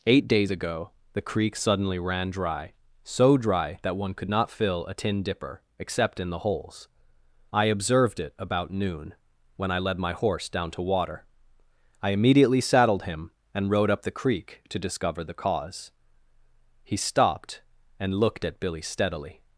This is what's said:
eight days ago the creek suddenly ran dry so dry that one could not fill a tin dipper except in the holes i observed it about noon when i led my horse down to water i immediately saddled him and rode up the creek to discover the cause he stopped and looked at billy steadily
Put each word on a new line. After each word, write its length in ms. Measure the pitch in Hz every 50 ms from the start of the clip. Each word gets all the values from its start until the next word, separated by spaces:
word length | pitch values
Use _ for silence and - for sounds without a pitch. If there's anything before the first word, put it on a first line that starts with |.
| _
eight 200 | 113 123 143 -
days 240 | 117 120 104 101 95
ago 420 | 98 82 87 85 82 82 87 - _ _ _ _
the 80 | _ 101
creek 360 | - - - 110 107 107 -
suddenly 420 | - - 113 101 98 98 95 92 90
ran 320 | 87 90 90 92 92 95
dry 400 | 92 95 90 85 80 73 76 - _ _ _ _ _ _
so 340 | _ - - - 123 135 143
dry 420 | 135 113 110 92 87 80 76 82 -
that 140 | - 92 92
one 180 | 98 101 95 95
could 160 | - - 95
not 220 | 104 110 113 -
fill 360 | - - 113 98 90 85 -
a 80 | -
tin 300 | 95 - - 107 101 101
dipper 400 | 90 101 92 _ 76 67 64 - _ _ _
except 420 | _ - - - - 117 107 - -
in 100 | 92 90
the 100 | 87 85
holes 480 | - 107 95 76 - - - - - _ _ _ _ _ _ _ _ _ _ _ _ _
i 140 | - 104 107
observed 520 | 110 107 101 95 - 127 131 127 110 -
it 160 | - 80 71 _
about 360 | - 95 87 90 87 90 -
noon 420 | 92 98 98 95 85 76 - 92 - _ _ _ _ _ _ _ _
when 140 | - 98 92
i 80 | 90
led 220 | 90 92 95 95 87
my 120 | 92 87
horse 380 | 87 - 120 110 87 - - -
down 220 | - 90 87 82
to 100 | - -
water 440 | 90 92 95 92 85 80 78 - - _ _ _ - _ _ _ _ _ _ _ _ _ _ _
i 80 | - 98
immediately 500 | 98 101 110 127 139 139 139 117 131 131
saddled 440 | - - - 127 120 113 104 92 -
him 260 | 90 82 78 82 - _ _ _ _ _
and 160 | 101 98 98
rode 200 | 104 104 107 101
up 120 | 101 -
the 160 | - 113 -
creek 440 | - - 135 117 85 - - - - _ _
to 100 | - -
discover 440 | 92 92 - - - 85 80 85 82
the 100 | 78 85
cause 580 | - - 101 87 76 71 92 98 - - - _ _ _ _ _ _ _ _ _ _ _ _ _ _ _ _ _ _
he 140 | _ - 101
stopped 680 | 101 - - - 139 123 95 80 - - - - - _ _ _ _ _ _ _ -
and 160 | 98 95 95
looked 280 | 98 113 110 - - -
at 160 | 82 - _
billy 220 | 98 90 82 78
steadily 600 | 73 - - - 101 92 87 78 71 - - - _ _ _